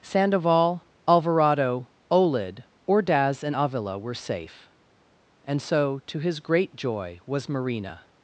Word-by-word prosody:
Sandoval, 175 -3 +3 0.2
Alvarado, 150 -7 +4 0.2
Olid, 130 - +2 0.2
Ordaz 150 -9 +3
and 150 0 -3
Avila 130 -9 -2
were 120 +4 -8
safe; 85 -7 -9 0.7
and 140 0 -3
so, 140 -4 0
to 155 - -6
his 170 -1 -2
great 165 +4 0
joy, 100 -9 -6
was 140 +1 -5
Marina. 125 -8 -5
145 Hz, 115 wpm, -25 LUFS, 125-170 Hz, 0.7 s, Alvarado